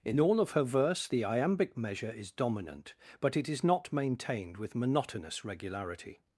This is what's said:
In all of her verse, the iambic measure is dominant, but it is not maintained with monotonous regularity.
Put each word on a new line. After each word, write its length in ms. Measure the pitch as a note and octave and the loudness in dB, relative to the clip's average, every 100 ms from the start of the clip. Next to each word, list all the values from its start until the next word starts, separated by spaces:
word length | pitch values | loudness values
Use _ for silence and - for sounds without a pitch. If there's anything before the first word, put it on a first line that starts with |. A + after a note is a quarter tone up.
In 160 | - B2+ | 2 4
all 200 | D#3+ A3+ | 4 4
of 120 | G3+ | 2
her 120 | D#3 | 2
verse, 440 | C3 C3+ C#3+ F3+ | 4 4 4 0
the 200 | - B2+ | -2 0
iambic 520 | G2+ A#2+ D3+ F#3+ F#3+ - | 2 2 2 2 0 -2
measure 340 | A2 G2 A2+ | -4 -4 -6
is 200 | A2+ G2+ | -8 -12
dominant, 640 | - B2 G#2+ E2 D2 - - - - | -2 -2 -2 -6 -14 -18 -20 -20 0
but 160 | C#3 | 2
it 140 | D3+ C#3 | 2 -2
is 160 | D3 | 2
not 260 | F3 F3+ - | 4 4 2
maintained 680 | C#3+ C#3 B2 - A#2 F2 F#2 | -2 0 -2 -2 -4 -4 -8
with 180 | G#2+ | -6
monotonous 680 | A#2+ B2 C#3+ - G#2 D#2+ - | -2 2 2 0 -8 -8 -10
regularity. 800 | G#2+ F2 F#2+ G2 F#2 F2 - E2 _ | -8 -8 -6 -6 -6 -10 -12 -16 _